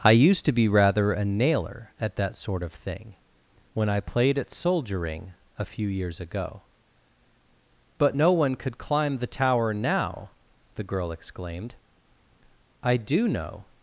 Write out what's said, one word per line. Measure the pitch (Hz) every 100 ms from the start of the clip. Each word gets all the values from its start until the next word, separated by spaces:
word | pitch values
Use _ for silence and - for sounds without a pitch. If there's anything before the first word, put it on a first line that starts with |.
I | 214
used | 113 151 196
to | -
be | 120 110
rather | 104 101 101 104
a | 92
nailer | 101 101 135 135 85 - 113 -
at | 110
that | - 98
sort | - - 92
of | 85
thing, | - - 82 110 - _ _ _ _ _
when | 113 107
I | 104
played | - 123 127 139
at | -
soldiering | - 175 180 117 95 82 80 95 - _ -
a |
few | 104 - 104
years | 95 90 82
ago." | 87 101 82 - _ _ _ _ _ _ _ _ _ _ _ _ _ _
"But | 143
no | 139 160
one | 175 143
could | 127 131 120
climb | - 147 147 131
the | 120
tower | - 131 123 113
now!" | 104 123 185 92 - 101 _ _ _ _
the | -
girl | 98 95 85
exclaimed. | 82 - - 87 85 117 - _ _ _ _ _ _ _ _ _ _
"I | 123 123
do | 107 160 240
know. | 104 78 92 - _